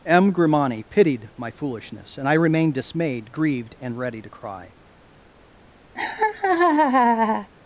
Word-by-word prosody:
M. 180 +4 +5
Grimani 150 - +1
pitied 130 - +1
my 120 -2 -9
foolishness, 115 -6 -11
and 135 -1 -6
I 150 - +4
remained 160 -1 +3
dismayed, 130 -3 -5
grieved, 140 -7 -3
and 125 -3 -9
ready 120 -3 -8
to 105 - -19
cry. - - -15
135 Hz, 110 wpm, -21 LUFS, 115-160 Hz, -, M